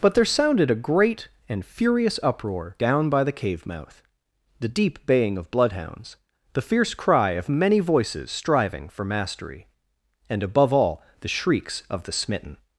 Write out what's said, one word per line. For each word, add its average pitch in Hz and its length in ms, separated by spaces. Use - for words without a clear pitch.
But 202 140
there 233 100
sounded 247 460
a 113 40
great 180 540
and 101 160
furious 240 600
uproar 95 560
down 143 300
by 139 140
the 139 80
cave 95 360
mouth, 82 340
the 117 80
deep 170 400
baying 117 300
of 87 140
bloodhounds, 110 680
the 131 80
fierce 226 320
cry 117 380
of 87 180
many 190 300
voices 156 500
striving 98 580
for 101 160
mastery, 95 640
and 104 120
above 120 300
all 107 300
the - 80
shrieks - 600
of 92 140
the 98 80
smitten. 76 440